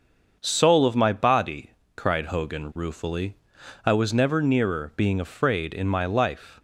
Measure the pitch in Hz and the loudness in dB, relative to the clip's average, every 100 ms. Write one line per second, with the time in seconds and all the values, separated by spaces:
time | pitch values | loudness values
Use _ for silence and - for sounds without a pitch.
0 | _ _ _ _ - - 156 170 131 117 | _ _ _ _ -6 2 4 6 4 4
1 | 110 101 123 127 92 73 - _ _ - | 2 2 2 2 -2 -10 -16 _ _ -6
2 | 98 82 78 87 78 78 76 82 85 78 | -2 -2 -2 -4 -4 -8 -8 -8 -8 -6
3 | 82 85 95 - _ _ - - - 107 | -6 -4 -6 -10 _ _ -20 -4 0 2
4 | 110 117 135 156 143 127 107 82 73 - | 2 2 2 2 2 2 2 -2 -6 -2
5 | 104 95 87 - 143 98 80 - 95 92 | 0 0 -4 -2 0 0 -4 -4 -2 0
6 | 90 110 117 - - - | 0 0 -2 -4 -16 -20